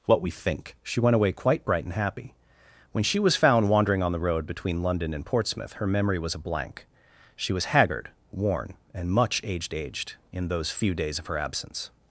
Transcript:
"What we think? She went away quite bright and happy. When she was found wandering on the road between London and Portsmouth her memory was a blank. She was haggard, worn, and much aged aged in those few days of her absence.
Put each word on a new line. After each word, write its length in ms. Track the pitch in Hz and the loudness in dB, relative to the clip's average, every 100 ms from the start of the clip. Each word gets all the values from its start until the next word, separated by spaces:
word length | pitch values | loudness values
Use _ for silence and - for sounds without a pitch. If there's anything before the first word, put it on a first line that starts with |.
"What 160 | - 113 | 4 4
we 100 | 90 | 4
think? 440 | - 95 76 - - | -2 -2 -2 -8 -16
She 160 | - - | -6 2
went 160 | 120 | 4
away 160 | 117 101 | 4 2
quite 320 | - 127 147 | 2 0 0
bright 200 | - 85 | 0 -2
and 100 | 92 | -2
happy. 400 | 92 101 - - _ _ _ _ - _ | -2 -2 -4 -16 _ _ _ _ -20 _
When 120 | 110 | -2
she 160 | 104 202 | 0 2
was 160 | 196 | 2
found 340 | - 151 117 101 | 6 6 6 6
wandering 340 | 107 101 95 | 4 4 2
on 80 | 90 | 0
the 80 | 85 | 0
road 260 | 87 82 | 0 -2
between 360 | 78 82 95 87 | -4 -6 -4 -2
London 320 | 90 90 82 | 0 -2 -2
and 120 | 76 | -6
Portsmouth 480 | - 120 104 - - | -2 -2 -2 -6 -10
her 140 | - 101 | -6 -2
memory 320 | 101 101 90 | 0 0 0
was 160 | 82 | -4
a 40 | 80 | -6
blank. 480 | 82 80 62 - - _ _ _ - | -4 -4 -6 -12 -20 _ _ _ -20
She 180 | - - | -10 -2
was 120 | 92 | -2
haggard, 440 | - 147 95 64 - _ _ | 2 4 4 0 -8 _ _
worn, 420 | 92 101 80 - - _ | -2 0 0 -4 -14 _
and 180 | - 87 | -6 0
much 300 | 101 120 - | 2 2 0
aged 300 | 110 87 - | -4 -6 -4
aged 420 | 78 71 - - - _ | -6 -6 -8 -10 -12 _
in 140 | 92 90 | -6 -2
those 240 | 85 78 | -2 -4
few 220 | - 104 | -2 0
days 260 | 87 76 76 | 0 -4 -4
of 80 | - | -6
her 100 | 76 | -4
absence. 540 | 71 - - - - _ _ | -4 -6 -10 -12 -14 _ _